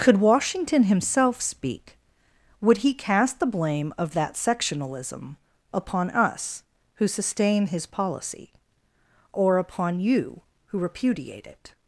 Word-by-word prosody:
Could 250 -6 +7
Washington 275 - +4
himself 245 +6 +3
speak, - - -5 0.6
would 230 +2 +6
he 275 +5 +2
cast 255 0 +1
the 245 - +1
blame 155 -4 -2
of 170 -2 -3
that 155 -3 -2
sectionalism 145 - -3 0.4
upon 185 -1 -2
us, 230 -2 0 0.4
who 210 - +3
sustain 205 0 +1
his 170 -4 -5
policy, 195 -2 -6 0.8
or 190 -2 +3
upon 180 -1 -2
you, 230 +7 0 0.2
who 205 - -5
repudiate 230 +8 -3
it? - - -22
200 Hz, 120 wpm, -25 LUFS, 175-240 Hz, 0.8 s, Could